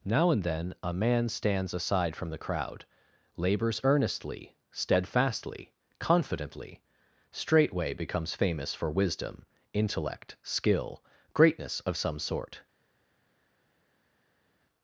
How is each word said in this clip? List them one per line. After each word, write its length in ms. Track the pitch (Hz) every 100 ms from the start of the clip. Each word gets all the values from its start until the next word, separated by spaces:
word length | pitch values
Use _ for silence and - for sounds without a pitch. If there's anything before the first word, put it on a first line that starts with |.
Now 280 | 98 120 175
and 120 | 127
then 300 | 90 80 87 -
a 120 | 90
man 360 | 87 113 120 120
stands 440 | - 107 98 95
aside 420 | 90 - 95 87
from 160 | - 85
the 60 | 78
crowd, 480 | - 82 57 53 - _ _ _ _ -
labors 420 | 90 98 113 110
earnestly, 720 | 135 143 113 - 76 62 - _ _
steadfastly, 1000 | - - 92 92 120 135 - - - - _ _ _
confidently, 800 | - 175 - 73 73 - - - _ _ _ _ _
straightway 640 | - - 160 151 92 76
becomes 400 | 71 80 87 82
famous 380 | - 95 80 69
for 160 | - 80
wisdom, 560 | 82 98 - 53 50 - _ _
intellect, 640 | 104 107 - 76 - - -
skill, 600 | - - 107 90 58 - _ _ _
greatness 460 | - 160 - 69 -
of 140 | - 87
some 200 | 87 76
sort. 440 | - 80 - - _ _ _ _ _ _ _ _ _ _ _ _ _ _ _ _ _ _ _ _ _ _